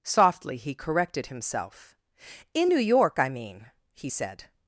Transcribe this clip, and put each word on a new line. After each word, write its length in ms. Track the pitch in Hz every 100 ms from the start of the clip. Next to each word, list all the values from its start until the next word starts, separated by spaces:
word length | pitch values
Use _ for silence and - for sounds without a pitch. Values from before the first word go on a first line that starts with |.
Softly 540 | - - 185 - 147 127
he 160 | 147
corrected 540 | 135 - 160 175 143
himself. 720 | 120 127 - 113 90 - - _ _ _ - - -
"In 160 | 311 359
New 100 | 330
York, 400 | 220 247 180 -
I 120 | 131
mean!" 400 | 127 110 95 110 _ _
he 160 | - 135
said. 380 | - 98 98 - _